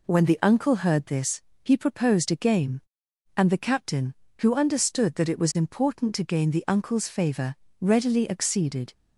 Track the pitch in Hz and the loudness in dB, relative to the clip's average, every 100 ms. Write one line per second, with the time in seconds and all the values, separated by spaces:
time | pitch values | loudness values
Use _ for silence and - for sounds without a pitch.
0 | - 175 165 160 196 226 294 226 180 151 | 2 2 4 4 4 2 2 0 2 0
1 | - 135 135 - _ _ - 269 294 - | 0 -4 -4 -8 _ _ 0 0 0 -2
2 | 247 202 - 165 233 208 135 131 _ _ | 2 2 0 0 2 0 0 -6 _ _
3 | _ _ _ - 185 185 - 262 - 143 | _ _ _ 2 2 2 0 -2 -2 -4
4 | 131 - - _ 226 240 294 262 - - | -4 -8 -20 _ 0 2 0 0 -2 0
5 | 202 - 160 160 165 170 160 - 277 - | 0 0 -2 0 0 0 -4 -2 -2 0
6 | 233 214 180 165 156 160 - 202 - 226 | -4 -4 -2 0 0 0 0 -2 -2 -4
7 | - - 165 139 131 - - _ 190 233 | -4 -2 -2 -2 -6 -8 -18 _ 0 2
8 | 240 233 226 185 - 208 151 135 123 _ | 2 -2 -2 -4 -4 -2 -2 -4 -8 _
9 | _ | _